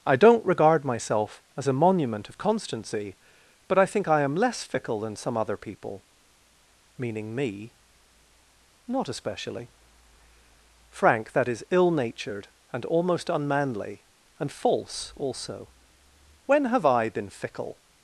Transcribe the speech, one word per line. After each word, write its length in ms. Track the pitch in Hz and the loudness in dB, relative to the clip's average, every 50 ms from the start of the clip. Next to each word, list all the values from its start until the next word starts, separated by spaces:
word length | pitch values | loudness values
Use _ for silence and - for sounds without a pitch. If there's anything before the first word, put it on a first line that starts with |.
| _ | _
I 100 | 156 139 | 2 6
don't 300 | 123 202 226 240 226 - | 8 10 8 8 8 4
regard 380 | 190 170 - 156 156 160 156 139 | 0 2 6 6 6 6 4 2
myself 600 | 139 117 110 - - 120 107 107 - - - _ _ _ | -2 -4 -4 -2 0 0 0 0 -2 -6 -20 _ _ _
as 120 | - 117 | -4 -2
a 60 | 139 131 | 0 2
monument 540 | 135 160 185 190 180 147 120 110 104 101 | 4 4 4 4 4 0 -2 -4 -6 -8
of 120 | - - - | -12 -14 -4
constancy, 760 | - 202 220 214 - - - 113 98 - - 107 104 101 95 _ _ _ _ _ _ _ _ _ _ | -2 -2 -2 -2 -4 -8 -10 -10 -8 -6 -6 -6 -6 -8 -14 _ _ _ _ _ _ _ _ _ _
but 100 | _ 190 | _ 4
I 80 | 185 196 | 4 4
think 220 | 180 - 214 185 | 4 2 -2 2
I 140 | 170 156 151 | 2 2 4
am 140 | 143 139 143 | 4 2 2
less 280 | 175 240 254 220 - - | 0 0 0 -2 -6 -8
fickle 360 | - - - - - 120 104 | -6 -6 -6 -4 -4 -4 -4
than 160 | 107 110 104 | -4 -6 -8
some 220 | - - 139 120 | -8 -6 -4 -2
other 180 | 113 107 110 104 | -2 -2 -2 -4
people." 460 | - - 110 98 _ - 113 104 95 _ _ _ _ _ _ _ _ _ _ _ _ _ _ _ _ _ _ _ | -6 -6 -14 -14 _ -12 -12 -12 -14 _ _ _ _ _ _ _ _ _ _ _ _ _ _ _ _ _ _ _
"Meaning 380 | - - 120 110 107 107 110 113 | -8 -8 -6 -6 -6 -8 -8 -6
me!" 360 | 131 147 120 98 101 107 113 _ _ _ _ _ _ _ _ _ _ _ _ _ _ _ _ _ _ _ _ _ _ _ | -4 -4 -4 -6 -8 -14 -16 _ _ _ _ _ _ _ _ _ _ _ _ _ _ _ _ _ _ _ _ _ _ _
"Not 220 | - 240 269 196 - | -6 -6 -4 -4 -4
especially." 600 | 113 - _ 110 101 - - 117 104 110 120 - _ _ _ _ _ _ _ _ _ _ _ _ _ _ _ _ _ _ _ _ _ _ _ _ | -8 -8 _ -8 -8 -8 -10 -10 -10 -12 -14 -16 _ _ _ _ _ _ _ _ _ _ _ _ _ _ _ _ _ _ _ _ _ _ _ _
"Frank, 440 | - - 202 175 127 110 110 - - | -4 4 4 4 4 4 0 -2 0
that 140 | 151 120 | 0 0
is 160 | 123 120 107 - _ | 0 -2 -6 -4 _
ill 220 | 185 180 180 175 | 2 4 4 4
natured, 560 | 170 147 123 113 - - - 127 104 101 98 - _ _ _ _ - | 2 0 -2 -2 -6 -8 -10 -10 -10 -10 -12 -16 _ _ _ _ -10
and 100 | 123 - | -8 -4
almost 460 | - 165 170 175 180 175 160 - - | -2 0 0 2 0 -2 -2 -2 -4
unmanly, 720 | 170 151 147 143 143 143 143 135 117 98 101 101 101 - _ _ _ _ _ _ _ _ | -4 -2 -2 0 0 0 0 -2 -4 -6 -8 -10 -12 -14 _ _ _ _ _ _ _ _
and 120 | 160 - | -8 -8
false 640 | - - - 254 175 110 - - - - - - - | -8 -2 0 0 0 0 -4 -8 -12 -12 -12 -14 -10
also. 520 | - 143 131 120 - - - 104 104 107 - _ _ _ _ _ _ _ _ _ _ _ _ _ _ _ | -8 -6 -6 -6 -8 -12 -12 -12 -14 -14 -18 _ _ _ _ _ _ _ _ _ _ _ _ _ _ _
When 180 | - 269 302 277 | 2 2 2 4
have 220 | 233 240 262 165 | 2 0 2 4
I 240 | 139 123 120 113 113 | 4 4 4 2 0
been 180 | - 113 104 95 | -2 -6 -8 -8
fickle? 480 | - - - - - - 123 - - _ _ _ _ _ | -10 -10 -12 -10 -8 -10 -10 -10 -12 _ _ _ _ _